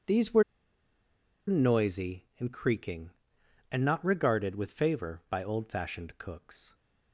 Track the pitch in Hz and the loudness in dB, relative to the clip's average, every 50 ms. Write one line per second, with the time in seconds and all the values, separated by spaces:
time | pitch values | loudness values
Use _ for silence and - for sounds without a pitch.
0 | _ - 202 233 226 - - 220 214 _ _ _ _ _ _ _ _ _ _ _ | _ 2 2 2 2 4 6 4 4 _ _ _ _ _ _ _ _ _ _ _
1 | _ _ _ _ _ _ _ _ _ 202 196 160 127 123 117 113 107 101 87 95 | _ _ _ _ _ _ _ _ _ 0 2 4 6 6 6 4 4 2 0 -4
2 | 92 90 92 90 _ _ _ _ 123 123 - - - 131 113 104 - - 87 82 | -6 -6 -6 -10 _ _ _ _ -8 -8 -8 -2 0 0 0 0 -2 -10 -10 -10
3 | 80 82 _ _ _ _ _ _ _ _ _ _ _ _ - 127 131 143 156 - | -12 -16 _ _ _ _ _ _ _ _ _ _ _ _ -2 0 0 0 0 0
4 | - 180 202 165 151 127 113 107 101 98 92 101 104 - - - 151 160 160 127 | 0 -2 0 2 2 2 2 2 0 -2 -2 -4 -6 -6 -2 -2 0 0 0 -2
5 | 87 82 82 82 _ _ - 92 92 101 107 113 107 - - 98 85 - - - | -6 -8 -8 -10 _ _ -6 -6 -4 -4 -4 -4 -4 -4 -6 -6 -6 -6 -8 -10
6 | 87 80 - _ - 98 82 78 _ - - - - - _ _ _ _ _ _ | -12 -12 -14 _ -12 -12 -12 -12 _ -16 -16 -14 -14 -16 _ _ _ _ _ _
7 | _ _ | _ _